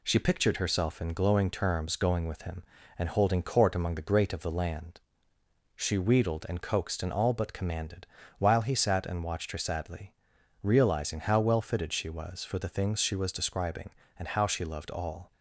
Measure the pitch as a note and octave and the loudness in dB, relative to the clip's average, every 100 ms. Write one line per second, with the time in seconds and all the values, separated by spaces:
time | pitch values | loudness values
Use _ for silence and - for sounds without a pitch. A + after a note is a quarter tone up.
0 | - A2+ - F3+ A2+ F2+ F2+ - D#2+ - | 2 2 2 2 2 2 0 0 -2 -2
1 | E2+ E2+ F#2+ G#2 F#2+ - G2 E2 D#2 - | -6 2 4 4 2 0 0 0 -2 0
2 | F2+ F2 E2 D#2+ F2 F2 - - - - | 2 2 -2 -6 -8 -10 -14 -20 -20 -4
3 | F2 - G2 F#2 - - G2+ F2 E2+ D#2+ | -2 2 4 2 2 4 4 4 -2 -4
4 | D2+ G2+ G2+ E2 E2+ E2+ F2 D2+ E2 - | 2 2 2 -2 -4 -2 -2 -4 -10 -18
5 | _ _ _ _ _ _ _ - - G2+ | _ _ _ _ _ _ _ -8 -2 0
6 | F#2 B2+ F#2+ D#2 - F2 - G2+ - - | 4 4 4 -2 -6 -8 0 -2 -2 -6
7 | F#2 F#2+ A#2 A#2 G#2+ - F2+ E2 D#2 - | -4 0 0 0 -4 -4 -4 -2 -6 -10
8 | - - - _ G2+ A2+ A2 C3 - F#2+ | -20 -20 -20 _ 4 4 2 -2 2 0
9 | - F2 E2 E2 - E2+ - E2 - E2+ | 0 -4 -4 -6 -8 -8 -4 -4 -6 -12
10 | G2 _ _ _ _ _ G2+ B2 A#2 D#2 | -14 _ _ _ _ _ 4 6 6 2
11 | D2 D#2 - G#2+ A2+ A2+ - A2+ D#2+ - | -2 -6 2 2 4 2 0 -4 -2 -4
12 | E2 D#2+ D#2+ F2 - F#2+ F2 - G2 A2 | -6 -8 -10 -10 -6 -4 -4 -2 -2 0
13 | - G2 F#2 - - F#2 F2 E2 - _ | -2 -2 -4 -4 -4 -2 -4 -6 -12 _
14 | _ - F2 - G#2 - E2 D#2 - F2+ | _ -12 -4 0 0 0 -4 -6 -8 -8
15 | E2+ E2 F2+ _ | -6 -8 -16 _